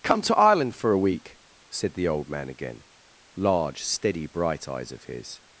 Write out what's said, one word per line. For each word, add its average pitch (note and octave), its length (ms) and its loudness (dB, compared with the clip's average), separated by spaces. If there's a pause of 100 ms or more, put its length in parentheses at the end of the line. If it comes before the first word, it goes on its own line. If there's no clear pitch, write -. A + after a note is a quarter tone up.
"Come A3 200 4
to A3+ 120 2
Ireland F#3 400 4
for A#2 160 2
a G2 80 4
week," F#2+ 400 0 (300)
said - 240 -4
the F2+ 140 -2
old D2+ 200 -2
man C#2+ 220 -8
again, B1 340 -10 (520)
large, F2+ 480 2
steady, E2+ 420 -2
bright D#2+ 420 -2
eyes B1+ 240 -8
of A#1+ 140 -14
his. A#1+ 360 -12 (180)